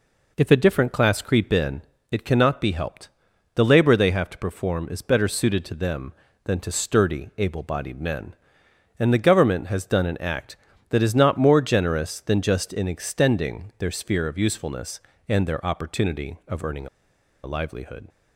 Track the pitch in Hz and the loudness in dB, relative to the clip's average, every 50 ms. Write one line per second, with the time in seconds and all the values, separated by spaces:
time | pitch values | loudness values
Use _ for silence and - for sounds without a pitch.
0 | _ _ _ _ _ _ _ - 143 - 151 131 127 196 - - 123 120 - - | _ _ _ _ _ _ _ -2 4 4 4 6 6 2 4 2 -2 0 0 2
1 | 120 107 98 - - - 135 113 98 - 104 90 76 67 67 71 - _ _ _ | 2 2 2 0 -2 2 2 2 2 2 0 0 2 0 -4 -8 -12 _ _ _
2 | _ _ - 104 _ - 135 120 123 135 135 - - 107 85 82 78 - _ - | _ _ -6 -6 _ 0 2 4 4 2 2 0 -4 -2 -2 -2 -6 -8 _ -16
3 | - _ _ _ _ _ _ _ _ _ _ - 113 113 139 165 160 147 120 101 | -20 _ _ _ _ _ _ _ _ _ _ 0 4 6 6 6 8 6 4 6
4 | 104 92 90 98 87 - - - - 92 - - - 95 87 82 82 - - 87 | 4 2 2 0 -4 -6 -8 -8 -8 -8 -8 -6 -6 -4 -4 -4 -6 -8 -10 -12
5 | - - 131 110 104 95 - - - 113 98 95 85 - 90 78 92 90 82 67 | -2 0 0 2 2 0 -2 0 0 0 0 0 -4 -6 -8 -6 -4 -4 -4 -6
6 | 65 67 - _ _ _ _ _ _ - 95 87 - 90 - - - - - 113 | -10 -14 -16 _ _ _ _ _ _ -4 -4 -4 -4 -6 -6 -6 -6 2 2 2
7 | 101 85 80 67 65 - _ - 104 90 80 80 71 - 78 71 69 65 64 65 | 4 2 0 -6 -10 -12 _ -4 -4 -4 -4 -8 -8 -6 -6 -6 -6 -8 -10 -6
8 | 78 85 78 65 50 - - _ _ _ _ _ _ _ _ _ _ _ _ _ | -6 -6 -6 -6 -8 -14 -18 _ _ _ _ _ _ _ _ _ _ _ _ _
9 | 117 120 120 117 104 170 185 190 156 110 92 85 - 90 104 95 - _ - 98 | 2 2 2 4 4 4 6 6 6 4 2 -2 -4 -4 -6 -6 -2 _ 0 0
10 | 90 87 85 - - 87 80 65 - - - _ _ _ _ _ _ _ - 113 | 0 0 -4 -4 -6 -6 -6 -6 -10 -16 -20 _ _ _ _ _ _ _ 0 2
11 | 113 113 110 135 139 143 - - 131 139 147 151 135 117 120 104 90 85 80 78 | 2 2 4 4 4 4 4 4 4 4 4 4 2 2 0 2 2 2 0 -2
12 | 80 - - - _ - 107 104 95 107 95 92 - - - 104 95 92 85 - | -4 -6 -10 -12 _ 0 0 0 2 0 0 0 -2 -6 -6 -4 -4 -4 -6 -8
13 | - - - - 143 131 120 85 82 67 57 55 82 104 _ _ 98 90 - - | -10 -10 -2 0 2 2 2 0 -2 -6 -8 -10 -16 -18 _ _ -6 -6 -6 -8
14 | - - 107 87 82 78 76 92 104 107 - - - 78 67 62 60 - - - | -4 -2 -2 0 0 -2 -2 -2 -2 -2 -2 -4 -8 -8 -8 -8 -10 -12 -14 -16
15 | _ _ _ _ _ - 110 101 92 82 80 - - 90 85 - 80 80 - - | _ _ _ _ _ -2 0 0 0 0 -2 -4 -4 -4 -4 -4 -8 -8 -4 -2
16 | 110 90 80 73 71 67 - - _ - - 80 - 80 73 71 67 67 _ _ | -2 -2 -2 -4 -8 -10 -12 -16 _ -10 -8 -6 -6 -8 -8 -8 -12 -14 _ _
17 | _ _ _ _ _ _ _ _ - 65 73 76 80 76 - 62 64 - 64 - | _ _ _ _ _ _ _ _ -12 -8 -6 -6 -6 -6 -8 -14 -14 -14 -16 -18
18 | - - _ _ _ _ _ | -18 -20 _ _ _ _ _